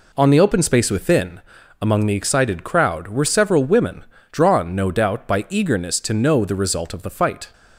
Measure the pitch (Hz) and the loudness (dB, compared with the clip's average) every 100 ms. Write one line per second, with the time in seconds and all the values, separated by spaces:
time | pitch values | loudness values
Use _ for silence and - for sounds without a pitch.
0 | _ - 139 143 202 208 156 123 113 95 | _ 0 4 6 4 2 2 2 2 -2
1 | - 170 90 90 - - - _ 107 104 | 0 0 0 -12 -20 -20 -20 _ 0 0
2 | 104 101 - 139 123 87 - 175 135 82 | 0 -2 -2 -2 -2 -4 -2 0 0 -2
3 | 92 117 151 - 208 170 131 226 143 - | -8 -4 0 0 2 2 2 0 0 -8
4 | - _ _ - 175 160 85 95 95 90 | -20 _ _ 0 2 2 0 -2 -2 0
5 | 107 107 - 101 - 202 190 101 87 - | 0 -2 -2 -4 -2 -4 0 -2 -2 -6
6 | - 107 135 147 98 98 98 85 85 87 | -4 0 2 2 0 -2 -2 -4 -8 -10
7 | - - 170 98 - _ _ | -12 -4 -4 -4 -18 _ _